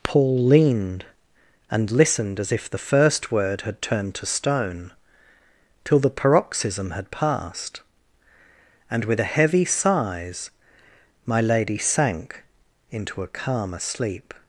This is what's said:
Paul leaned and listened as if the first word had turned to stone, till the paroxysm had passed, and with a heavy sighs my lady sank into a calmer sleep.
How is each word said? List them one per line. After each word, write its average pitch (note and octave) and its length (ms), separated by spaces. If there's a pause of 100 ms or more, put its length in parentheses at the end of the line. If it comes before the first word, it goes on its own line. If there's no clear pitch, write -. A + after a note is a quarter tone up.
Paul C3 400
leaned B2 640 (640)
and A2 220
listened A2+ 480
as G2+ 120
if - 180
the - 80
first - 540
word G2 300
had - 200
turned G2+ 340
to - 100
stone, F#2+ 680 (920)
till D3 140
the C3+ 100
paroxysm G#2 840
had G2 200
passed, - 720 (1080)
and A#2 140
with G#2+ 160
a G#2 40
heavy D#3+ 400
sighs F#2+ 880 (760)
my A#2 140
lady A2 380
sank A2+ 680 (460)
into G2+ 320
a F2+ 60
calmer G2+ 520
sleep. - 540 (140)